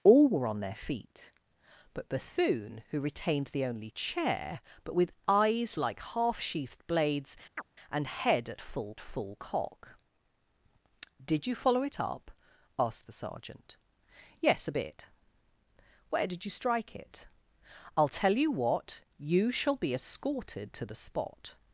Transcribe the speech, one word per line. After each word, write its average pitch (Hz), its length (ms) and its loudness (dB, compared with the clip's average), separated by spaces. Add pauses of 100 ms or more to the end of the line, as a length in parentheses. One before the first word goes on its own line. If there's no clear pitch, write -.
All 277 240 12
were 147 200 2
on 107 120 -2
their 98 160 -4
feet - 560 -8 (600)
but - 140 -10
Bethune, 110 840 -2
who 151 100 -2
retained 143 460 0
the 135 180 -2
only 110 260 -6
chair, 160 720 -4 (240)
but - 100 -8
with 175 160 4 (160)
eyes 220 480 2
like 120 240 -2
half 233 400 -2
sheathed - 480 -8
blades, 151 480 0 (560)
and 143 160 -2
head 131 440 0
at - 100 -10
full 107 400 -6
full 104 360 -8
cock. - 600 -8 (1300)
"Did 151 220 0
you 247 80 -2
follow 247 260 2
it 277 180 -4
up?" - 320 -6 (480)
asked 117 280 -2
the - 100 -12
sergeant. - 600 -12 (640)
"Yes, - 280 2
a 147 40 -4
bit." 117 360 -6 (1000)
"Where - 180 0
did 180 160 -8
you - 80 -4
strike 233 420 -2
it?" - 340 -14 (680)
"I'll 151 140 6
tell 202 260 4
you 302 160 2
what: 135 520 0 (140)
you 180 340 2
shall 277 260 0
be 135 160 -2
escorted 160 800 -4
to - 120 -6
the 107 100 -10
spot." - 600 -6 (180)